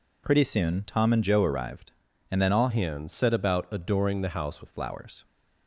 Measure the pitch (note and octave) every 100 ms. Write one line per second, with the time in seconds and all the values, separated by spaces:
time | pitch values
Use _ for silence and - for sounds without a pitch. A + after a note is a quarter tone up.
0 | _ _ - D3 C#3 G#2+ E2 F2+ G2+ A2+
1 | A2+ A#2 G2 G#2 F2 C2+ A#1+ B1 - _
2 | _ _ _ F#2+ F#2+ G#2 B2 G#2+ F2 D2
3 | D#2 - A#2+ A2 G2+ F2+ - G2+ F2+ G2
4 | G2+ G2+ F#2+ F2 D2+ - - - B1 G1+
5 | - - _ _ _ _